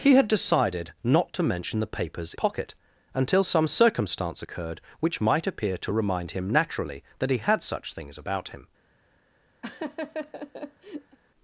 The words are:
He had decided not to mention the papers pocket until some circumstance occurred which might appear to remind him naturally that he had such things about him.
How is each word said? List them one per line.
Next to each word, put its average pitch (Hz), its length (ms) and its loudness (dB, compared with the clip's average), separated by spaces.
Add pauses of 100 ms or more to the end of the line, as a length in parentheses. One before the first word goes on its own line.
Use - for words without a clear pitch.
He 277 140 8
had 254 120 6
decided 110 640 2 (100)
not 135 300 4
to 180 100 0
mention 104 360 0
the 107 60 2
papers - 480 -6
pocket - 420 -2 (400)
until 185 300 2
some 156 240 2
circumstance 107 760 2
occurred 82 400 -8 (220)
which 165 180 -2
might 120 260 2
appear 101 300 -2
to - 160 -6
remind 98 400 0
him 92 180 -4
naturally 101 540 0 (160)
that 131 100 -2
he 127 100 2
had 202 220 2
such - 320 -6
things 73 240 -10
about 92 300 -6
him. 64 200 -14 (2750)